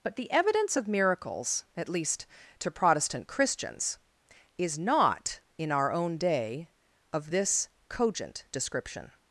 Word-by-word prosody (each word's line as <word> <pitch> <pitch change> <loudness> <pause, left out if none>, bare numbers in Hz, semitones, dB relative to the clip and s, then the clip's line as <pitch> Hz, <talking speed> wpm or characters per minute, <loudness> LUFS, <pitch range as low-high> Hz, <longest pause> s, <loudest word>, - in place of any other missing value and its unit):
But - - -4
the 255 -3 -7
evidence 420 +5 +4
of 270 -6 0
miracles, 190 - +1
at 170 -1 -6
least 170 -3 -1 0.3
to 180 - -3
Protestant 160 -3 +3
Christians, 275 -1 0 0.6
is 170 -4 -1
not, 260 - +3 0.2
in 160 -2 -3
our 140 0 +3
own 170 -1 -1
day, 155 -3 -1 0.4
of 155 +1 -5
this 195 +2 +3 0.2
cogent 235 -3 -2
description. - - -5
175 Hz, 130 wpm, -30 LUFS, 155-225 Hz, 0.6 s, evidence